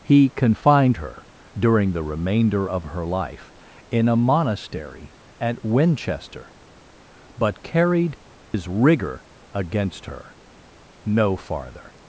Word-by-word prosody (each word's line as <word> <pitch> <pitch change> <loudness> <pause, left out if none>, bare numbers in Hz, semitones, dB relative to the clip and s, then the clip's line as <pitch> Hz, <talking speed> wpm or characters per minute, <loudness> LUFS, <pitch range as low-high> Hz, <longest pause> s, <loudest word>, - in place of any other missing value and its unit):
He 140 -1 +6
confined 130 +1 +4
her, - - -12 0.3
during 110 -4 +3
the 85 -2 -4
remainder 95 +6 0
of 90 -2 -4
her 85 +2 -7
life, 95 +2 -6 0.4
in 115 0 +2
a 115 - +3
monastery 120 -2 -1 0.2
at 115 0 -4
Winchester; 135 +7 -1 0.8
but - - -2
carried 170 -2 +1 0.2
his 95 -4 -7
rigor 130 - +2 0.3
against 95 -3 -4
her - - -15 0.7
no 105 -2 +2
farther. - - -11
110 Hz, 110 wpm, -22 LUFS, 95-135 Hz, 0.8 s, He